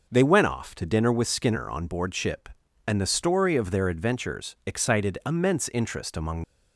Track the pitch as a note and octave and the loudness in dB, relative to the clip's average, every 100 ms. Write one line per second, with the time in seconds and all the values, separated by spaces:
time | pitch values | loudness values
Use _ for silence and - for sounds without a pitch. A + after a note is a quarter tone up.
0 | _ A#2+ C3+ G3+ A#2+ F2+ - - E2 A2 | _ 4 6 6 4 -2 -12 -8 0 2
1 | A#2 A#2 A#2 - B2+ G#2+ - C#2 E2+ F2 | 4 2 0 0 0 0 -4 -6 -6 -4
2 | F#2 - G2 D2 - - _ _ - G#2 | -4 -2 -4 -6 -12 -20 _ _ -2 0
3 | F#2+ - E3+ F#3 F#3+ D3 F#2+ F#2+ F#2+ E2 | 0 0 2 2 2 2 2 0 0 0
4 | A2 B2 - - - - - - - G#2+ | -2 -2 -4 -8 -12 -10 -10 -4 -2 0
5 | G2 F2+ - E3 F#3+ F3 - A#2+ A2+ D2 | -2 -4 -4 -2 0 0 -2 -4 -4 -6
6 | - - D#2 E2 E2 _ _ | -8 -6 -4 -6 -8 _ _